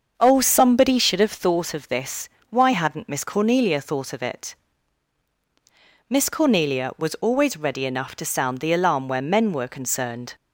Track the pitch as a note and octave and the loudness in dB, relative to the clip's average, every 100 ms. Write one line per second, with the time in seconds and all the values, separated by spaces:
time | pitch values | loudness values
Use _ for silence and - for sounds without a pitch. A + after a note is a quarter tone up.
0 | _ _ A#3+ C4+ B3 - B3+ B3 C4+ B3+ | _ _ 4 6 4 4 4 6 4 4
1 | - F3+ G#3+ - F3+ E3+ E3 D3+ - B2 | 0 2 0 2 0 0 -2 -10 -6 -6
2 | C#3 - - _ _ A#3 C4 G3+ D#3+ D#3 | -6 -12 -14 _ _ 2 2 2 -2 -4
3 | - C#3+ - G3+ G#3+ B3+ A3+ C#3+ - C#3+ | -8 -8 -4 -2 2 2 2 0 -2 -6
4 | C3 C3 B2 - - - _ _ _ _ | -6 -8 -8 -8 -14 -18 _ _ _ _
5 | _ _ _ _ _ _ _ _ _ _ | _ _ _ _ _ _ _ _ _ _
6 | _ C4+ - - D4+ G3 D3 C3 B2+ - | _ -2 -2 2 4 4 2 -2 -4 -4
7 | D#3 - A3 B3+ D4 D#3+ D3 C3+ C3 B2+ | -6 -2 0 2 0 0 -6 -4 -4 -4
8 | C3 - E3 - C3 C3 D#3 E3+ F#3 C#3+ | -6 -8 -6 -2 -2 -2 -2 0 2 0
9 | C3 C3 C#3+ G3+ A3+ D3+ B2 - B2+ - | -2 -4 0 0 0 -2 -6 -8 -6 -4
10 | B2 A#2 A#2+ - _ | -6 -8 -14 -18 _